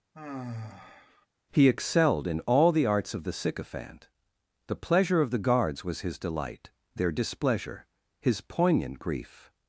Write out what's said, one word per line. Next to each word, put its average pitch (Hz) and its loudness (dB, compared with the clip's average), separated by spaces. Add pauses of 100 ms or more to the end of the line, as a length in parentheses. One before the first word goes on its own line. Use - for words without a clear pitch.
(1500)
He 139 6
excelled 120 2
in 80 -2
all 151 4
the 151 2
arts 104 0
of 82 -6
the 90 -4
sycophant: - -8 (600)
The 104 -4
pleasure 180 2
of 127 0
the 117 0
guards 104 0
was 87 -6
his 85 -6
delight, 73 -6 (240)
their 90 0
displeasure, 113 -4 (320)
his 120 2
poignant 95 0
grief. - -6 (180)